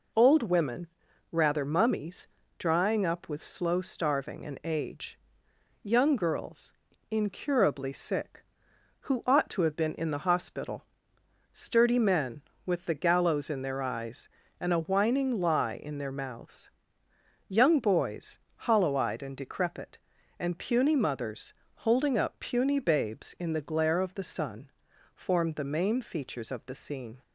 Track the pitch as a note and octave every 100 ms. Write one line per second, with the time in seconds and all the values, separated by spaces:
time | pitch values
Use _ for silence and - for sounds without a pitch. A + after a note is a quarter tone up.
0 | _ - B3 D4+ G3+ F3 D3 A#2+ E3+ _
1 | _ _ _ E3 D3+ D3+ C#3 D#3+ A#3+ D3
2 | D3+ - - _ _ _ F3 E3 G3 A3
3 | F3+ E3+ - D3+ - - E3+ F3+ F3+ -
4 | D#3+ C#3 C3+ - - C#3+ E3 D#3 C3+ D3
5 | - - _ _ _ _ _ _ G3+ A#3
6 | D4 C4+ E3+ D3+ - - - _ _ _
7 | _ A3 G#3 - - C4+ F3 C#3 C3+ C3+
8 | - F3+ - - _ _ _ _ _ _
9 | - C4 - C#4 - - D#3+ D3+ D#3 -
10 | D#3+ D3 F3+ F3 - - C3 A2 _ _
11 | _ _ _ _ _ - - A#3 A#3 A#3+
12 | G#3+ F3 C3 A#2 _ _ - F3 - D#3
13 | E3+ F3+ F3 D3 C#3+ C3+ C3+ C3+ C3 A#2
14 | A#2 A#2+ - _ _ _ F3 E3+ D#3+ F#3+
15 | A3 C4+ C4+ A3+ E3+ D#3 A#2 G#2+ - D3
16 | C#3 C3+ C3+ A2+ A2+ - - _ _ _
17 | _ _ _ _ _ G3 C4+ D#4 G#3+ F3+
18 | B2 G#2+ - - _ _ - A3 E3+ C#3
19 | A#2 A2+ C#3 C3+ C3+ - F3 - - -
20 | _ _ _ _ F3 E3+ - A#3+ C#4 D4+
21 | E3 C3+ A#2 G#2+ - _ _ _ A3+ B3
22 | C#4+ A#3 C3+ _ - A#3+ C4+ C#4+ G3+ D3+
23 | A2 A2+ - - E3+ D#3 D3 D#3 D#3 E3+
24 | F#3 F#3+ F#3 - C#3+ G#2 D#3 _ _ _
25 | _ _ - F3+ E3 D3+ C#3 D3+ F#3+ A#3+
26 | - D#3+ C3+ B2 A2+ B2 - C3+ - C#3
27 | A#2+ B2 _